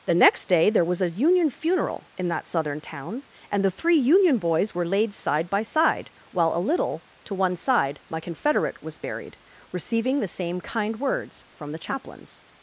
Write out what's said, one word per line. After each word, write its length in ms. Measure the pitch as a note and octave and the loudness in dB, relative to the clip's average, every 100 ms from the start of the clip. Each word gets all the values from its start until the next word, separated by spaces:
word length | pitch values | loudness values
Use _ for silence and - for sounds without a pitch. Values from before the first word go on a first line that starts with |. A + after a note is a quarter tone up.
| - | 2
The 80 | |
next 300 | E3+ C#4+ - - | 4 4 4 0
day 240 | E3+ F#3 | 4 4
there 140 | G#3+ | 4
was 140 | E3+ F3 | 2 2
a 120 | F3+ | 0
Union 400 | E3+ D4+ F4+ D#4+ | 2 2 4 2
funeral 580 | - D#4 F#4 D#3 F2 - - | -2 -2 0 0 -4 -10 -4
in 100 | F3+ | -2
that 180 | E3 - | -2 -2
Southern 340 | E3+ D3+ D3 | -2 -2 -6
town, 400 | - D3 C#3 A#3+ - - - | -8 -10 -6 -8 -10 -20 -4
and 120 | G#3 | 0
the 60 | G3 | 0
three 280 | - E4 E4 | 0 2 4
Union 420 | B3 F#4 F#4 B3 | 4 4 6 4
boys 340 | E3+ D#3+ G#3+ | 2 2 0
were 140 | F3+ E3+ | -2 0
laid 260 | G3 A3 | 0 0
side 340 | - - D3+ F3+ | -2 -2 -2 0
by 140 | G3+ | -2
side, 480 | A3 D#4 D4+ G#2+ - - - | 0 2 2 0 -8 -20 -8
while 260 | F3 E3 E3+ | 0 0 0
a 100 | G3 | 0
little, 360 | D#4 C#3 D#3 _ _ | 0 -2 -4 _ _
to 100 | - | -10
one 200 | F#3 F#3 | -2 -2
side 440 | F3+ - A#3 C#3 D3 _ | -2 0 2 0 -4 _
my 100 | D#3+ | -8
Confederate 640 | F3+ E3 D4 B3 D3+ - | -6 -4 0 0 0 -4
was 160 | D#3 - | -10 -8
buried, 420 | C3 A2 D2 - - - - | -6 -6 -8 -16 -20 -20 -8
receiving 480 | F3+ - A3+ A#3 C#4+ | -6 0 0 0 0
the 80 | G3+ | -2
same 320 | - E3+ F3+ | -2 -4 -4
kind 360 | - A#3 G#3 G#3+ | -4 -4 -4 -2
words 500 | C4+ D#3 A2+ - - | -2 -2 -4 -12 -14
from 200 | - D3 | -12 -8
the 60 | D#3 | -8
chaplains. 680 | - C4+ - A#1 - - _ _ | -6 -6 -8 -14 -12 -12 _ _